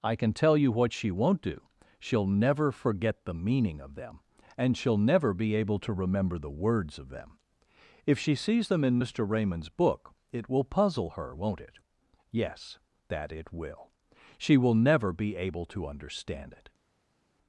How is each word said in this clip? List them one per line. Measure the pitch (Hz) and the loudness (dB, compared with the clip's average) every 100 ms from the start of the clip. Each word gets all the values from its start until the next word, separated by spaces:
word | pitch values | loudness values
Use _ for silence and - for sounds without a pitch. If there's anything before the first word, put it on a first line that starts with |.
"I | 110 | -2
can | 117 113 | 0 0
tell | - 156 151 | 4 4 6
you | 139 | 4
what | 110 120 | 2 0
she | - 107 | 0 -4
won't | 90 151 196 | 0 0 0
do: | - 71 _ _ _ _ | -2 -6 _ _ _ _
she'll | - 117 | -2 0
never | 98 101 120 143 151 | 4 4 4 4 0
forget | - 127 101 110 - | 0 -2 0 -2 -2
the | - | -8
meaning | 85 95 135 104 76 | -4 0 2 0 -2
of | 69 | -12
them; | 71 - - _ _ _ - | -14 -14 -16 _ _ _ -2
and | 127 | 0
she'll | 120 131 104 | 2 2 4
never | 110 180 135 | 4 4 2
be | 92 110 | 0 0
able | 107 104 104 | 0 0 -2
to | - | -2
remember | 92 92 98 95 85 | -4 0 0 0 -2
the | 76 | -8
words | 71 104 113 80 - | -4 0 0 -2 -12
of | 67 | -14
them." | 62 - - _ _ _ _ - _ - | -16 -16 -20 _ _ _ _ -20 _ 0
"If | 143 | 0
she | - | 0
sees | 143 - 233 208 | -2 0 0 2
them | 180 | 2
in | 131 123 | 4 2
Mister | 120 - | 0 -2
Raymond's | 104 110 104 85 76 | -2 0 0 -4 -8
book, | - 170 - - _ _ | 0 0 0 -10 _ _
it | 120 113 | -10 -2
will | 131 | -2
puzzle | 127 - 202 135 82 - | 0 0 0 0 -6 -6
her, | 67 | -10
won't | 76 104 92 | -6 -6 -6
it?" | - _ _ _ _ _ _ | -12 _ _ _ _ _ _
"Yes, | 113 101 - - - _ _ _ | -4 -4 -6 -18 -20 _ _ _
that | 80 76 | -8 -8
it | 80 78 | -12 -12
will. | 82 76 78 - _ _ _ - - | -10 -10 -12 -20 _ _ _ -20 -8
She | - 143 | 4 6
will | 123 | 6
never | 113 127 156 104 | 6 6 4 2
be | 85 104 | -2 -4
able | 90 92 85 | -2 -4 -4
to | 87 101 73 | -8 -8 -8
understand | 71 71 - - 78 69 | -8 -12 -12 -10 -10 -12
it." | - - _ _ _ _ _ _ _ | -20 -20 _ _ _ _ _ _ _